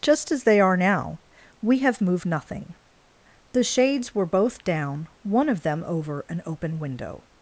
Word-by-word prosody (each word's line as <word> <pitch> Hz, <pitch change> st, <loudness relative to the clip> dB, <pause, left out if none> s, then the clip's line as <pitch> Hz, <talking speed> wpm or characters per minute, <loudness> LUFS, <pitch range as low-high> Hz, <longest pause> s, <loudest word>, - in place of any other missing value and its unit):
"Just 300 Hz, +2 st, +2 dB
as 285 Hz, -5 st, -1 dB
they 215 Hz, -3 st, +6 dB
are 185 Hz, -1 st, +5 dB
now; 180 Hz, -3 st, +1 dB, 0.4 s
we 250 Hz, +4 st, +3 dB
have 260 Hz, -4 st, +1 dB
moved 180 Hz, -2 st, 0 dB
nothing. 170 Hz, +1 st, -6 dB, 0.8 s
The 250 Hz, -1 st, +3 dB
shades 255 Hz, +1 st, +1 dB
were 200 Hz, -3 st, 0 dB
both 195 Hz, +8 st, 0 dB
down 155 Hz, -3 st, -3 dB
one 235 Hz, +7 st, +1 dB
of 220 Hz, -, 0 dB
them 155 Hz, +1 st, -2 dB
over 155 Hz, -4 st, -5 dB
an 170 Hz, +1 st, -7 dB
open 160 Hz, 0 st, -6 dB
window." 140 Hz, -5 st, -9 dB
185 Hz, 170 wpm, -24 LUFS, 160-245 Hz, 0.8 s, they